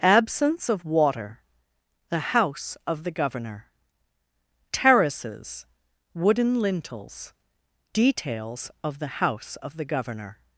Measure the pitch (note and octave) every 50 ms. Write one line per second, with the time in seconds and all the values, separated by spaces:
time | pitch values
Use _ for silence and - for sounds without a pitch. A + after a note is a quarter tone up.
0 | - F#3 G3 A3+ A3+ - - - D4 D4 D#4+ - - - A3 F3 E3 D#3 D#3 D#3+
1 | D3+ C#3+ C3 A#2+ G#2 G#2 A2+ - _ _ _ _ _ _ _ _ _ _ _ _
2 | _ _ E3+ D#3+ C#3+ - - A#3+ G3+ D3 C#3 - - - - - _ - E3 D3+
3 | D#3+ F3+ D#3+ - D3 C#3 - B2 A#2 A2+ G#2+ G#2 - _ _ _ _ _ _ _
4 | _ _ _ _ _ _ _ _ _ _ _ _ _ _ - - - C4+ C4 A3+
5 | E3+ C#3+ - - - A2+ G#2+ A2 G#2 - - - - _ _ _ _ _ _ _
6 | _ _ _ E3+ E3+ G3+ G#3+ A#3 A#3+ A#3+ B3 B3 G#3+ G3 F#3+ E3+ - - - G#2+
7 | G2+ - - - - - _ _ _ _ _ _ _ _ _ _ _ _ _ G#3+
8 | A3+ C4+ C4 - - C#3+ A#2 A2 A2 A2+ A#2+ - - - - _ - D3+ C#3+ C#3+
9 | D3+ C#3 - - F#3+ D3+ A2+ - - - - - - D3 D3+ D#3+ D3+ - D#3 C3+
10 | B2 - A2+ A2 G#2+ G2 G#2 _ _ _ _